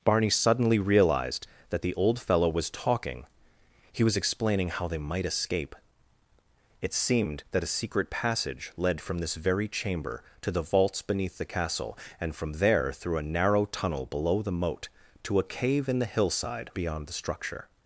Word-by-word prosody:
Barney 110 Hz, -1 st, +5 dB
suddenly 115 Hz, 0 st, +5 dB
realized 80 Hz, -11 st, +4 dB, 0.2 s
that -, -, -2 dB
the 90 Hz, 0 st, -1 dB
old 115 Hz, +2 st, +2 dB
fellow 85 Hz, -7 st, +3 dB
was 85 Hz, 0 st, -1 dB
talking. 60 Hz, -1 st, -2 dB, 0.7 s
He -, -, +2 dB
was 110 Hz, -3 st, +4 dB
explaining 100 Hz, -3 st, +1 dB
how 90 Hz, +1 st, -3 dB
they 85 Hz, -1 st, -4 dB
might 80 Hz, +5 st, -3 dB
escape. -, -, -1 dB, 1.1 s
It -, -, -4 dB
seemed 105 Hz, -, +2 dB
that -, -, +1 dB
a -, -, 0 dB
secret -, -, -1 dB
passage 115 Hz, -1 st, -2 dB
led 90 Hz, -2 st, 0 dB
from 85 Hz, +3 st, -5 dB
this 85 Hz, -1 st, -2 dB
very 95 Hz, +5 st, 0 dB
chamber 95 Hz, -6 st, -4 dB, 0.2 s
to -, -, -2 dB
the 90 Hz, -1 st, -1 dB
vaults 95 Hz, +3 st, +3 dB
beneath 95 Hz, -4 st, -2 dB
the -, -, -4 dB
castle -, -, -3 dB, 0.2 s
and 80 Hz, -2 st, -4 dB
from 80 Hz, -2 st, -6 dB
there 75 Hz, -, +4 dB
through 85 Hz, -2 st, -3 dB
a 75 Hz, -, -3 dB
narrow 95 Hz, +7 st, +3 dB
tunnel 75 Hz, -9 st, -3 dB
below 85 Hz, +8 st, 0 dB
the 100 Hz, -2 st, -4 dB
moat 85 Hz, -1 st, -3 dB, 0.3 s
to 100 Hz, -, 0 dB
a 95 Hz, -, +4 dB
cave 135 Hz, +2 st, 0 dB
in 130 Hz, -1 st, +1 dB
the 125 Hz, -, 0 dB
hillside 95 Hz, -, -1 dB
beyond 80 Hz, -4 st, -4 dB
the -, -, -10 dB
structure. -, -, -5 dB
90 Hz, 175 wpm, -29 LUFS, 80-105 Hz, 1.1 s, Barney